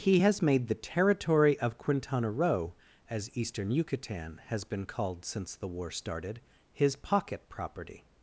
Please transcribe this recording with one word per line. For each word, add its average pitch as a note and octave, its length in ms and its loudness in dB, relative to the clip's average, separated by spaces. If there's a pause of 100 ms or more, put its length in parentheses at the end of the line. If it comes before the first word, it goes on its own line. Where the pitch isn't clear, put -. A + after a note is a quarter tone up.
He F#3+ 200 6
has G3+ 220 4
made C3 280 4
the G#2+ 100 0
Territory E3 800 4
of A#2+ 160 0
Quintana C3 540 0
Roo, G#2+ 420 0 (380)
as A2 260 -6
Eastern G#2 340 -4
Yucatan F#2+ 760 -4
has G#2+ 180 -4
been G2 220 -6
called F#2 400 -6
since - 320 -8
the - 100 -8
war F2 240 -6
started, F#2 500 -8 (300)
his C#3+ 240 0
pocket - 540 -2
property. - 560 -10 (180)